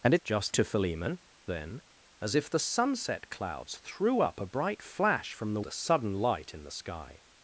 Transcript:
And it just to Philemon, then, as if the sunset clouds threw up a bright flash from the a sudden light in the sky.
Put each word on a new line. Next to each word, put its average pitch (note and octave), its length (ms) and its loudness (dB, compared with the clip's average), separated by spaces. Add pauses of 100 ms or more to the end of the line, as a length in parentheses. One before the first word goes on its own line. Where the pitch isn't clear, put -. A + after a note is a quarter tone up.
And B2 100 8
it F3+ 100 6
just - 320 0
to A2+ 80 6
Philemon, F#2+ 560 0 (280)
then, F2 360 -6 (380)
as G#2+ 140 -2
if D3 140 2
the D#3+ 100 0
sunset A#3 720 0
clouds D#2+ 480 -6
threw A#3 420 0
up - 200 2
a G2 60 -2
bright E3+ 360 -2
flash - 500 0
from G#2+ 220 -2
the G#2 100 0
a - 60 -10
sudden B2 420 2
light G2+ 400 0
in D#2 100 -12
the D2 80 -14
sky. D2+ 500 -10 (220)